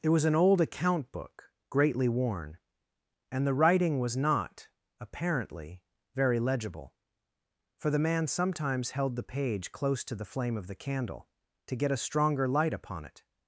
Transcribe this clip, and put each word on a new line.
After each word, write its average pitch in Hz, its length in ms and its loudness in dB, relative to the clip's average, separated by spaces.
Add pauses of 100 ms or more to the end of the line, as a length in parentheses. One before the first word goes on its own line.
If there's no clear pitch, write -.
It 160 60 2
was 160 160 4
an 156 100 4
old 180 240 6
account 175 520 0
book, - 400 -12 (180)
greatly 135 400 2
worn; 101 480 -2 (760)
and 131 140 0
the 139 80 2
writing 160 460 4
was 123 180 0
not, 135 520 -2 (300)
apparently, 98 840 -6 (320)
very 127 240 2
legible, 107 560 -2 (800)
for 156 140 0
the 143 100 2
man 165 240 2
sometimes 151 680 -2
held 135 240 -2
the 117 140 -6
page 123 420 -2
close 139 340 -2
to 123 100 -6
the 98 100 -6
flame 120 320 -2
of 95 80 -6
the 95 80 -10
candle 117 540 -6 (400)
to 131 80 -4
get 135 160 0
a 135 60 2
stronger 151 500 0
light 143 260 0
upon 90 320 -8
it. - 220 -18 (220)